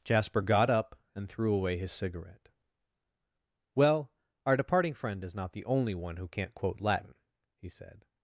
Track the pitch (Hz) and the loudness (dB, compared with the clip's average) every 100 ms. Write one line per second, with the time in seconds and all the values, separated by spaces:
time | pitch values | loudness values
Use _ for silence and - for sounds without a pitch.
0 | - 113 - 110 101 104 120 135 - - | 2 2 2 -2 4 4 6 2 0 -14
1 | _ 101 101 - 110 101 92 90 92 - | _ -10 -10 -2 0 2 0 -2 -4 -4
2 | 95 85 85 101 _ _ _ _ _ _ | -6 -6 -14 -20 _ _ _ _ _ _
3 | _ _ _ _ _ _ _ 131 147 156 | _ _ _ _ _ _ _ 4 4 4
4 | 147 _ _ _ - 131 135 180 170 143 | -4 _ _ _ 0 0 2 2 2 -4
5 | 113 98 92 101 95 104 107 135 120 90 | -6 -6 -6 -6 -8 -8 0 0 2 -2
6 | 87 90 92 - 95 - 95 87 104 95 | -6 -8 -6 -6 -6 -4 -4 0 0 0
7 | - - _ _ _ _ 95 - 90 90 | -2 -20 _ _ _ _ -16 -16 -20 -20
8 | _ _ | _ _